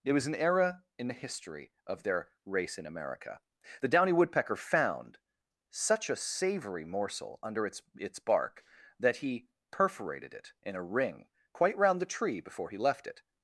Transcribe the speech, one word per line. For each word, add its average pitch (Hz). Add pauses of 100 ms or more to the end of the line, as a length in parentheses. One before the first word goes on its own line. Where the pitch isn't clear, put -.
It 139
was 139
an 156
era 180 (160)
in 123
the 123
history 80 (140)
of 95
their 92 (160)
race 95
in 82
America. 78 (420)
The 131
downy 175
woodpecker 170
found 92 (540)
such -
a 131
savory 110
morsel 98
under 110
its - (140)
its -
bark - (360)
that 120
he 127 (220)
perforated 73
it - (100)
in 98
a 90
ring 95 (240)
quite 196
round 190
the 180
tree 139
before -
he 101
left 127
it. - (200)